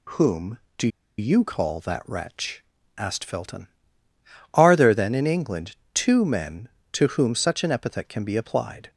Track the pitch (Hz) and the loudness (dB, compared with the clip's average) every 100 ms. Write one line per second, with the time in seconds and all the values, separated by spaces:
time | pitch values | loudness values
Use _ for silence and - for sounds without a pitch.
0 | - - 147 82 90 120 _ - 117 - | -12 0 0 0 -8 -12 _ -4 -4 -4
1 | _ - 107 214 226 - 80 80 95 87 | _ -8 0 2 2 -2 -4 -4 -6 -8
2 | - 90 80 - - - _ _ _ - | -6 -10 -10 -10 -10 -12 _ _ _ -8
3 | 101 - - 92 87 95 92 _ _ _ | -8 -8 -8 -10 -10 -14 -18 _ _ _
4 | _ _ _ - _ - 165 175 123 107 | _ _ _ -20 _ 6 8 8 6 6
5 | 101 131 151 175 123 87 82 - _ - | 0 -2 -2 -2 -4 -6 -8 -16 _ -2
6 | - 247 190 104 76 82 113 _ _ - | 2 2 2 0 -4 -12 -16 _ _ -2
7 | 143 - 123 120 - - 175 127 117 - | 0 2 0 0 -2 -2 -2 -2 -4 -8
8 | - 113 104 107 113 123 107 110 - | -8 -8 -4 -4 -2 -4 -4 -14 -20